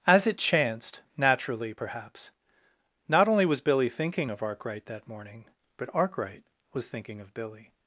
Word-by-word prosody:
As 190 +2 +9
it 220 -2 0
chanced, 120 -9 +2
naturally, 130 -5 +1
perhaps, - - -10 0.8
not 195 - +7
only 210 -3 +5
was 150 -5 +1
Billy 135 -3 +2
thinking 160 - -3
of 105 +1 -8
Arkwright 105 0 -7
that 110 -1 -13
morning, 105 0 -16 0.3
but - - -9
Arkwright - - -2 0.3
was - - -4
thinking 110 -2 -11
of 100 -1 -19
Billy. 110 -1 -12
115 Hz, 155 wpm, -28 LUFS, 110-150 Hz, 0.8 s, As